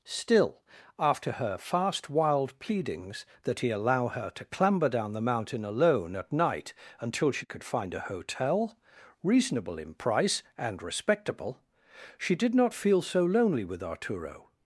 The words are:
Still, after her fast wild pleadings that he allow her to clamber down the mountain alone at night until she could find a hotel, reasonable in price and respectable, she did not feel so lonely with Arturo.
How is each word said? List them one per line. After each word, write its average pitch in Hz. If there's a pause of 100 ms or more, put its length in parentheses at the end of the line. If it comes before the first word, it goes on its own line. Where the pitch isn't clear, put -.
Still, - (380)
after 147
her 101
fast 180
wild 143
pleadings 98 (180)
that -
he 123
allow 120
her 110
to -
clamber 185
down 110
the 110
mountain 113
alone 107
at 95
night 147 (260)
until 117
she -
could -
find 101
a 90
hotel, 139 (460)
reasonable 127
in 78
price 127 (140)
and 113
respectable, - (560)
she -
did 226
not 247
feel 196
so 180
lonely 185
with 87
Arturo. 82 (140)